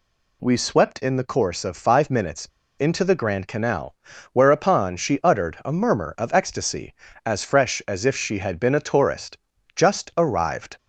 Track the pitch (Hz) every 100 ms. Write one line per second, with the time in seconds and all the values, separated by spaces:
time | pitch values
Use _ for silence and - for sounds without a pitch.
0 | _ _ _ _ 120 123 - 156 220 -
1 | 131 131 127 - 95 87 98 85 120 127
2 | 151 127 87 - - _ _ _ 143 170
3 | 185 185 110 98 95 110 117 92 65 _
4 | _ - - 123 135 147 196 160 95 90
5 | - 147 170 101 85 - - 165 233 135
6 | 76 - 113 180 - - - 76 - _
7 | - - 113 104 - 139 123 - - 98
8 | 123 - - 104 98 85 123 147 - 139
9 | 113 65 - - _ _ _ - 180 202
10 | - - 165 92 82 67 - -